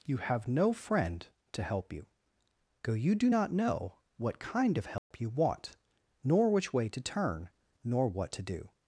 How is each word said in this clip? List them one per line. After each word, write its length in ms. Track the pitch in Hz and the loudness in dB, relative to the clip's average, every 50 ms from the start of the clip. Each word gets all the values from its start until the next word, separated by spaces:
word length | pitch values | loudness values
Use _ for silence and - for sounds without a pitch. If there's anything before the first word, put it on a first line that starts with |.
| _ | _
You 120 | - 135 | -2 -2
have 300 | 120 - - 127 117 110 | -2 0 -2 -2 -2 0
no 260 | 120 123 147 190 226 226 | -2 0 2 2 2 0
friend 520 | - - - 214 185 95 85 85 85 - - _ _ _ _ | -2 -4 -2 0 0 0 0 -4 -6 -10 -16 _ _ _ _
to 120 | - - 92 | -6 -6 -2
help 300 | - 107 98 90 _ 78 | -2 -2 -2 -2 _ -10
you; 140 | 76 71 _ _ _ _ _ _ _ _ _ _ _ _ _ _ _ - | -10 -10 _ _ _ _ _ _ _ _ _ _ _ _ _ _ _ -4
go 100 | - 113 | -2 -2
you 220 | 110 120 170 214 | 0 2 2 2
do 140 | 214 247 | 4 4
not 240 | 247 240 226 202 - 180 | 4 4 4 2 2 0
know 420 | 185 226 226 90 - - 98 - _ _ _ _ | 0 2 2 0 0 -4 -8 -10 _ _ _ _
what 220 | - 117 117 - - | -2 -2 -2 -2 -4
kind 380 | - - - 233 262 233 165 | -10 -4 0 2 2 2 2
of 80 | 117 - | 0 -2
help 340 | - - - _ _ - - | -4 -8 -8 _ _ -8 -6
you 100 | 117 110 | -4 -2
want, 480 | 117 143 160 131 - - - - - _ _ _ _ _ _ _ _ _ - | 2 2 2 2 2 -2 -8 -16 -18 _ _ _ _ _ _ _ _ _ 0
nor 260 | 131 160 202 233 220 | 4 4 6 6 4
which 240 | 208 196 185 - - | 4 2 0 2 0
way 160 | 127 113 107 | 0 0 0
to 120 | - 127 | -4 -6
turn, 480 | 127 - - 208 196 127 82 80 85 87 _ _ _ _ _ _ - | -8 -4 -2 0 0 0 -2 -4 -8 -12 _ _ _ _ _ _ -4
nor 240 | 120 120 123 131 | 0 2 2 2
what 240 | 117 87 95 92 - - | 2 0 -2 -4 -4 -6
to 100 | - 92 | -8 -6
do. 260 | - 92 80 87 - _ _ _ | -6 -6 -6 -8 -12 _ _ _